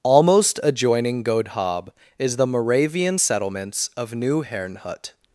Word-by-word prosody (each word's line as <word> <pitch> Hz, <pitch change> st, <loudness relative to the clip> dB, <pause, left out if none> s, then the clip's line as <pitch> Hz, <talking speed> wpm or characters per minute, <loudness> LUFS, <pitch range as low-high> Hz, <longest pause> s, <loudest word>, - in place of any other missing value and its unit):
Almost 175 Hz, +11 st, +6 dB
adjoining 120 Hz, -3 st, +1 dB
Godhaab 100 Hz, -6 st, -3 dB, 0.3 s
is 130 Hz, -2 st, -2 dB
the 130 Hz, -1 st, +3 dB
Moravian 150 Hz, +10 st, 0 dB
settlements 100 Hz, -, -1 dB
of 120 Hz, -1 st, -8 dB
New 135 Hz, +7 st, -2 dB
Herrnhut. 95 Hz, -7 st, -10 dB
120 Hz, 110 wpm, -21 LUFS, 110-145 Hz, 0.3 s, Almost